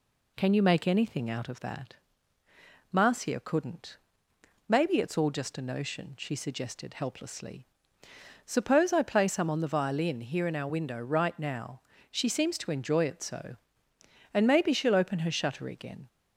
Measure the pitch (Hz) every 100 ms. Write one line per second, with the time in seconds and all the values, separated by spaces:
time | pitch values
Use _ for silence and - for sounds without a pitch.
0 | _ _ _ - 190 208 196 170 180 190
1 | 226 - 117 113 117 123 123 - 127 -
2 | _ _ _ _ _ - - - _ 185
3 | 220 240 - 131 - 160 135 170 - -
4 | _ _ _ _ _ _ - 226 339 349
5 | 160 - 151 143 131 - 127 131 139 -
6 | 131 135 - 143 - 127 127 - 123 -
7 | 131 - - - - - - _ _ _
8 | - - - - - 254 - 277 349 339
9 | - 214 196 - 165 156 160 151 139 139
10 | 170 123 117 175 175 151 143 160 147 117
11 | 120 156 170 - 151 123 - 131 _ -
12 | _ - 240 - 320 349 - 143 127 156
13 | 151 - - - - - _ _ _ _
14 | _ _ - 208 226 294 349 254 254 190
15 | 185 185 165 - 147 - 131 127 123 -
16 | 135 _ _